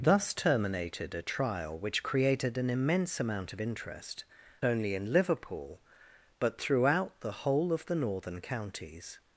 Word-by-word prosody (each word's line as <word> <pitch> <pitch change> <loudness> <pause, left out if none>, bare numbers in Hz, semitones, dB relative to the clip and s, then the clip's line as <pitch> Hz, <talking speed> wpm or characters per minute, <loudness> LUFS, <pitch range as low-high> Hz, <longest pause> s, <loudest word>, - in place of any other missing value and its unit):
Thus 200 +1 +6
terminated 95 -9 0
a 85 - -4
trial 90 - -2
which 105 +4 -1
created 130 -2 +2
an 125 0 +1
immense 160 +9 +2
amount 100 -6 -3
of - - -7
interest, 110 0 -6 0.4
only 115 -5 +2
in 100 +3 -3
Liverpool, 170 - +1 0.6
but - - 0
throughout 140 +8 +3
the 110 -3 -6
whole 150 +5 +2
of 160 0 -2
the 175 - -1
northern 95 - -3
counties. 95 - -8
120 Hz, 140 wpm, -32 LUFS, 95-140 Hz, 0.6 s, Thus